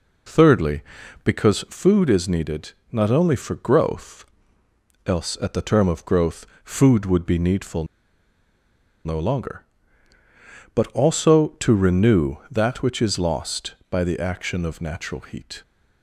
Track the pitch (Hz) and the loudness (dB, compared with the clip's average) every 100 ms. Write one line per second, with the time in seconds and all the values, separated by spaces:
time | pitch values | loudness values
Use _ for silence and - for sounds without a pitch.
0 | _ _ - - 160 117 78 71 - - | _ _ -4 4 6 6 2 -4 -10 -20
1 | - - - - 110 98 - - 180 208 | -20 -6 -4 2 2 2 -6 0 2 4
2 | 165 95 90 85 78 76 - _ _ 117 | 4 2 0 -4 -4 -8 -10 _ _ -2
3 | 104 135 180 127 - 90 - 151 - - | 0 2 2 -2 -4 -8 0 2 2 -6
4 | - - - _ _ _ _ _ _ _ | -14 -20 -20 _ _ _ _ _ _ _
5 | - 87 - - 95 90 - 107 95 80 | -4 -4 -6 -8 -6 -6 0 2 2 -2
6 | - 90 82 - - _ - - 135 113 | -2 0 0 -4 -20 _ -16 2 4 4
7 | 95 90 87 87 87 95 - 85 78 _ | 2 -2 0 0 0 -2 -4 -10 -10 _
8 | _ _ _ _ _ _ _ _ _ _ | _ _ _ _ _ _ _ _ _ _
9 | 80 80 87 135 - - _ _ _ _ | -8 -6 -4 -4 -8 -14 _ _ _ _
10 | _ _ _ _ - - _ - 110 - | _ _ _ _ -20 -20 _ -4 -2 0
11 | 147 - 165 160 151 _ - 104 95 90 | 0 2 4 4 2 _ 2 4 4 4
12 | 113 98 69 69 - 110 110 - 131 - | 4 4 2 -6 -8 -4 -4 -2 -6 -2
13 | 110 95 87 71 - - - _ _ 92 | -4 -2 -4 -4 -8 -12 -12 _ _ -4
14 | 87 82 90 90 - 90 85 76 80 82 | -2 -4 -6 -8 -8 -6 -6 -8 -10 -10
15 | - 71 - - - - _ _ _ _ | -10 -12 -12 -18 -16 -20 _ _ _ _